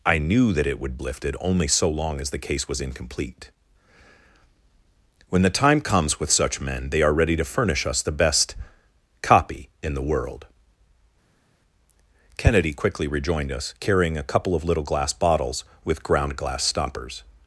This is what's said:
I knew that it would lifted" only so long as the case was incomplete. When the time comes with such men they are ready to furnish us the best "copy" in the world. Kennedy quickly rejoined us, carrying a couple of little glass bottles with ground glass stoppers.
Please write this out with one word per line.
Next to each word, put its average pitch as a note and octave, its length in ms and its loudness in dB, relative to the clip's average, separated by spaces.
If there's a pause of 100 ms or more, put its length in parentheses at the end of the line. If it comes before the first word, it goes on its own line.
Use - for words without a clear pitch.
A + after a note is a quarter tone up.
I E2+ 140 4
knew G#2 360 2
that D2 120 0
it C#2 140 -4
would C2 220 -8
lifted" C2+ 400 -6
only F2+ 260 2
so F2+ 220 2
long D2+ 320 -2
as C#2 80 -6
the D2 160 -8
case C#2 240 -4
was C2+ 100 -4
incomplete. C2 720 -10 (1800)
When F#2 120 4
the F#2 180 4
time D3 220 6
comes D#2+ 360 2
with D2+ 140 -4
such - 300 0
men C2+ 300 -6
they D#2 100 2
are D2+ 120 6
ready D#2+ 220 2
to D#2+ 80 -2
furnish F2+ 420 -2
us - 160 -2
the - 120 -4
best D2+ 420 2 (680)
"copy" - 480 2 (120)
in D2+ 140 -4
the C2+ 120 -4
world. C2+ 400 -4 (1900)
Kennedy F2+ 380 4
quickly E2+ 340 -2
rejoined C#2+ 420 -2
us, B1+ 300 -8
carrying F2 380 2
a C#2+ 120 -8
couple - 240 0
of D#2+ 120 -2
little D#2+ 180 0
glass C#2+ 300 -2
bottles D2+ 500 0 (220)
with D#2 180 -2
ground C#2+ 320 0
glass C2+ 300 -6
stoppers. B1+ 580 -6 (220)